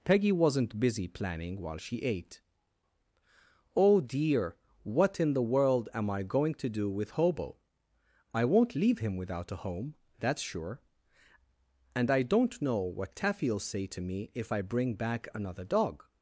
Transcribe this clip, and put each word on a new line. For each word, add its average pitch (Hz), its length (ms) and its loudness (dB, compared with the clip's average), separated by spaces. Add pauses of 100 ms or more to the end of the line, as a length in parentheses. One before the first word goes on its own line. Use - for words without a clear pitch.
Peggy 202 280 4
wasn't 139 480 2
busy 107 280 0
planning 87 540 -6
while 80 160 -8
she - 240 -8
ate. 104 400 -6 (1300)
"Oh, 202 260 6
dear, 131 540 0 (280)
what 175 360 2
in 151 140 2
the 131 80 2
world 127 520 2
am 104 160 -2
I 98 140 -2
going 143 320 0
to - 140 -6
do 107 200 -2
with 101 220 -4
Hobo? 156 460 -2 (760)
I 117 120 2
won't 226 300 4
leave 214 240 2
him 101 180 -2
without 90 340 -6
a 95 60 -6
home, 101 380 -6 (240)
that's 135 220 -2
sure. 90 400 -8 (1120)
And 123 140 2
I 135 140 4
don't 233 380 2
know 123 200 2
what 92 360 -4
Taffy'll 139 440 0
say 98 280 -4
to - 140 -8
me 92 320 -4
if 117 180 -6
I 104 100 0
bring 120 320 -2
back 113 400 -4
another 95 300 -6
dog." 139 400 -2 (180)